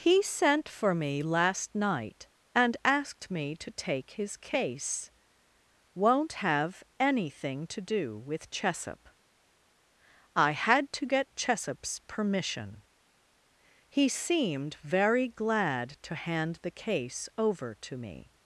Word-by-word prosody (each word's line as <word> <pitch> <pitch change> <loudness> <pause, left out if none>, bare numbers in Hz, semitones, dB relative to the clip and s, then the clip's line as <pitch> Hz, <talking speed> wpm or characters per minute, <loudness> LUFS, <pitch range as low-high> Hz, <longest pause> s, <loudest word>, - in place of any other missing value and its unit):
"He 365 +4 +7
sent 310 -7 +3
for 200 -4 +1
me 145 -3 -1
last 170 +6 +2
night 195 - -2 0.3
and 240 0 +6
asked 280 -1 +2
me 155 -5 -4
to - - -10
take 130 -2 -4
his 205 0 -4
case, 180 - -2 0.8
won't 250 - +4
have 155 -1 +1 0.2
anything 160 - 0
to 220 - -7
do 185 - -2
with 145 +8 -8
Chessup. - - -3 1.3
I 145 +1 +6
had 245 - +4
to 290 - -3
get 270 +1 +1
Chessup's - - -1
permission. 180 - -2 1.1
He 280 -1 +4
seemed 175 - 0
very 205 - +4
glad 200 - 0
to 170 - -8
hand 165 +1 -2
the 175 - -5
case 145 - -4
over 185 - -1
to 135 - -11
me." 115 -7 -13
185 Hz, 120 wpm, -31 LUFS, 145-240 Hz, 1.3 s, He